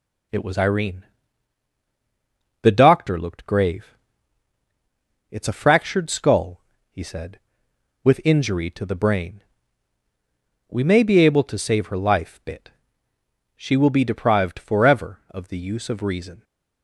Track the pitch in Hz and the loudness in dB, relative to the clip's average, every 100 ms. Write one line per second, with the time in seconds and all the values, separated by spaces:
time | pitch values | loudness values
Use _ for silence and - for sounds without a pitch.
0 | _ _ _ 104 95 95 98 104 104 92 | _ _ _ -8 -6 -2 0 0 -4 -8
1 | _ _ _ _ _ _ _ _ _ _ | _ _ _ _ _ _ _ _ _ _
2 | _ _ _ _ _ _ 113 104 139 170 | _ _ _ _ _ _ 0 6 6 4
3 | - 87 85 - - 101 95 90 - _ | 0 -6 -8 -12 -4 0 0 -4 -16 _
4 | _ _ _ _ _ _ _ _ _ _ | _ _ _ _ _ _ _ _ _ _
5 | _ _ _ 107 - - 147 160 - 196 | _ _ _ -10 -8 -2 2 2 0 -6
6 | 165 - 147 101 87 87 _ _ _ - | -6 -2 2 2 0 -16 _ _ _ -14
7 | 98 - - - _ _ _ _ _ _ | -12 -12 -14 -18 _ _ _ _ _ _
8 | 131 131 160 156 113 90 82 - 95 90 | 0 2 2 2 0 -4 -4 -8 -8 -2
9 | 104 101 85 104 _ _ _ _ _ _ | 0 0 -4 -14 _ _ _ _ _ _
10 | _ _ _ _ _ _ _ 120 143 214 | _ _ _ _ _ _ _ -4 2 2
11 | 214 190 160 143 135 104 - 110 98 95 | 4 4 6 4 -2 -8 -2 -2 -2 -4
12 | 101 98 82 _ - - - _ _ _ | 0 0 -2 _ -14 -14 -20 _ _ _
13 | _ _ _ _ _ _ - 135 143 135 | _ _ _ _ _ _ -4 0 2 2
14 | 123 110 120 107 92 - _ 104 123 131 | -2 -2 0 0 0 -6 _ 2 4 2
15 | 85 - _ 95 90 90 92 113 - 104 | -2 -18 _ -16 -12 -10 -8 -10 -8 -6
16 | 101 90 90 82 _ _ _ _ | -4 -6 -10 -20 _ _ _ _